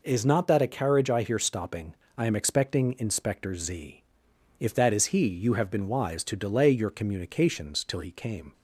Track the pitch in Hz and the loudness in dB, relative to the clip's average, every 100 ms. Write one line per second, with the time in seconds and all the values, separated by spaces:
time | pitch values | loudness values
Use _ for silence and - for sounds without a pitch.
0 | - 127 123 160 180 151 127 - 139 143 | 0 0 4 2 4 4 2 0 2 4
1 | 135 120 107 113 - 98 87 85 80 - | 4 0 0 -2 -2 -4 -8 -8 -10 -16
2 | _ - 113 104 - 139 135 143 127 127 | _ -4 0 0 2 0 2 2 0 -2
3 | 110 - 107 - 98 90 85 87 76 - | -4 -2 -4 -6 -6 -6 -6 -8 -12 -20
4 | _ _ _ _ _ _ 113 - 123 104 | _ _ _ _ _ _ -2 2 2 4
5 | - 196 127 87 113 113 98 104 98 127 | 2 2 0 0 0 0 0 -2 -2 -2
6 | 92 82 - 98 101 113 147 127 107 - | -2 -4 -6 -4 -2 4 4 4 -2 -2
7 | 104 98 85 - 165 - 76 73 - 92 | -4 -4 -4 0 0 0 -6 -8 -6 -8
8 | 87 - 117 101 80 _ | -8 -10 -8 -8 -12 _